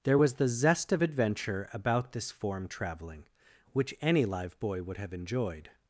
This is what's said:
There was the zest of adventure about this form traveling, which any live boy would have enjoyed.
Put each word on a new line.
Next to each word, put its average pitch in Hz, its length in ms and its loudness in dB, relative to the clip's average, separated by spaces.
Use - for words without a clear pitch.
There 135 140 4
was 143 220 6
the 135 120 2
zest 131 440 2
of 170 100 2
adventure 110 720 0
about 120 400 0
this - 180 -8
form 95 380 -4
traveling, 82 560 -8
which 131 300 0
any 151 240 4
live 90 340 -4
boy 98 220 -2
would 92 160 -8
have 98 160 -8
enjoyed. 90 560 -4